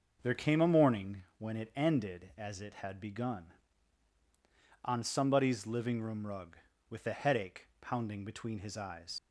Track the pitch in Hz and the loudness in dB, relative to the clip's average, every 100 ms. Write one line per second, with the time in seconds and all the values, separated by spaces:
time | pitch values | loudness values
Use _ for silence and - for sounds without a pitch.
0 | _ _ 123 123 151 156 170 160 143 110 | _ _ -2 0 2 6 8 8 8 6
1 | 98 98 - _ 110 110 110 139 156 147 | -4 -10 -14 _ -6 -6 -6 0 2 2
2 | 101 87 92 - 104 95 104 - 98 95 | 0 -8 -14 -10 -10 -8 -10 -8 -10 -8
3 | 104 101 123 104 82 - _ _ _ _ | -8 -4 -4 -4 -10 -20 _ _ _ _
4 | _ _ _ _ _ _ _ _ - 120 | _ _ _ _ _ _ _ _ -2 -2
5 | 113 - 139 135 131 120 110 120 117 117 | 0 0 4 4 4 0 -2 -2 0 -2
6 | 110 107 104 98 87 - _ _ _ 113 | -2 -6 -6 -8 -10 -18 _ _ _ -8
7 | 117 101 143 123 95 - - _ - 123 | -6 0 2 2 -2 -14 -20 _ -6 -4
8 | 113 104 101 - 117 110 101 104 98 85 | -2 -6 -8 -8 -6 -6 -6 -8 -8 -10
9 | 85 - _ | -12 -14 _